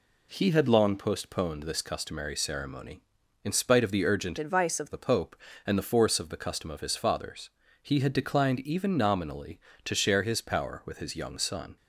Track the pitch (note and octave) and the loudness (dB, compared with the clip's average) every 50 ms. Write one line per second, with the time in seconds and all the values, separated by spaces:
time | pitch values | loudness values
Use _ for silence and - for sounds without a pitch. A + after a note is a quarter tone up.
0 | _ _ _ _ _ _ - - F#3 G3 D#3+ D#3+ D3 B2 A2+ A2 G#2+ G2+ G2 G2+ | _ _ _ _ _ _ -4 0 2 4 4 4 6 8 8 8 8 6 2 0
1 | - G#2+ G2 - - _ - - F#2 E2+ D#2 D2 D2+ D#2 D2+ - - - - - | -2 -4 -4 -4 -6 _ -4 -2 -2 -2 -4 -6 -6 -4 -6 -6 -4 -6 -8 -8
2 | - - D#2+ D2+ D2 D2 C#2 - - - D2+ C#2+ C#2 C2+ C2+ B1+ - - - - | -6 -8 -8 -6 -6 -6 -4 -4 -4 -4 -4 -6 -6 -8 -10 -12 -14 -14 -16 -18
3 | _ _ _ _ _ _ _ _ _ G2 - - - - B2+ B2 A#2 G2 G2+ G2+ | _ _ _ _ _ _ _ _ _ -2 -2 -2 4 6 6 6 6 2 2 2
4 | E2+ E2 G#2 G#2 - F2+ D#2+ D#3 D#3 D3 F#3+ F#3 F3+ E3 - - D3+ - - - | 4 4 2 2 0 -4 -4 -6 -4 0 0 0 2 0 -2 -4 -6 -8 -10 -6
5 | - - B2+ F#2+ D#2+ - - _ - - - - _ - G2+ G2 F#2+ - - A#2 | 0 2 2 2 2 -4 -12 _ -20 -20 -20 -10 _ 0 0 0 0 2 4 6
6 | A2+ G2 - - F#2 D2+ - - - - - - - E2 D2 - - D2 - - | 6 6 4 -2 -4 -6 -10 -8 -6 -6 -6 -6 -8 -8 -10 -8 -6 -6 -6 0
7 | - A2 E2 D2 - - - - - - _ _ _ _ _ _ _ - C#3+ C#3+ | 0 0 0 0 -4 -10 -14 -16 -18 -20 _ _ _ _ _ _ _ -2 0 2
8 | B2+ C#3+ C3+ C3+ C3 - - C#3+ C#3 C3+ C3 B2 - D3 D#3 F#3 G#3 G3 F#3+ D3 | 2 2 0 0 -2 2 2 2 4 2 2 0 -2 -4 -4 -2 0 0 0 2
9 | G#2+ G#2 G2+ F#2 E2 D2 C2+ C#2+ C#2+ - - _ _ - - - _ - G#2 - | 2 2 2 0 -2 -6 -8 -10 -12 -12 -16 _ _ -20 -20 -14 _ -4 -2 0
10 | - A2 G2 G2+ G2 A2+ A2+ - - - G2 E2 C#2+ B1 B1+ - - - D#2 - | 2 4 4 4 2 0 -4 -4 -2 -2 -2 -2 -2 -4 -8 -10 -12 -12 -10 -10
11 | F2+ D2 - D#2+ D2 C2 C#2 - - - - E2+ D2 - - _ _ | -10 -10 -8 -8 -8 -8 -6 -6 -4 -4 -4 -8 -10 -12 -18 _ _